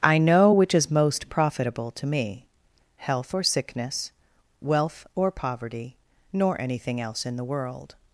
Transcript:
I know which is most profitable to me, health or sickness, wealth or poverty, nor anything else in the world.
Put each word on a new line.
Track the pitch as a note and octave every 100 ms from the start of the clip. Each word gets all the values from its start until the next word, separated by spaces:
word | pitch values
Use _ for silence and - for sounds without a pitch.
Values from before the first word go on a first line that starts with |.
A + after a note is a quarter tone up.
I | D3 D#3
know | D#3+ F3 G3+
which | G3 F#3
is | E3+ D3
most | D3+ D3+ - -
profitable | - D3+ - A#2+ A#2 A#2
to | - C#3
me, | D3 A2 A2 _ _ _ _ _ _
health | - C3 B2+
or | F#3
sickness, | F3+ - - B2 B2 - - _ _ _ _ _
wealth | C#3+ D3+ D#3 - -
or | - F#3+
poverty, | - C3 B2 A#2 A#2 A#2+ _ _ _ _
nor | F#3+ F#3+ -
anything | B2+ B2 - B2
else | A2+ A2+
in | B2 B2
the |
world. | B2 C#3+ B2+ B2+ - - _